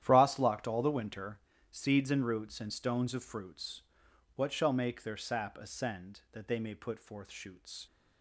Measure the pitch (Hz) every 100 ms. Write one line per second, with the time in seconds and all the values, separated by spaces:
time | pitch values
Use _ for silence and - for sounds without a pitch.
0 | - 127 139 - 127 107 - 113 139 143
1 | 107 101 98 107 _ _ _ - 139 139
2 | 135 139 120 110 107 - 107 - 127 120
3 | 123 123 - 110 92 78 - - _ _
4 | - _ _ - 139 - 156 127 123 120
5 | 110 104 - 120 101 - 104 - 123 95
6 | 92 101 _ 113 104 117 113 101 - 110
7 | - 104 95 - 101 90 - - - _
8 | _ _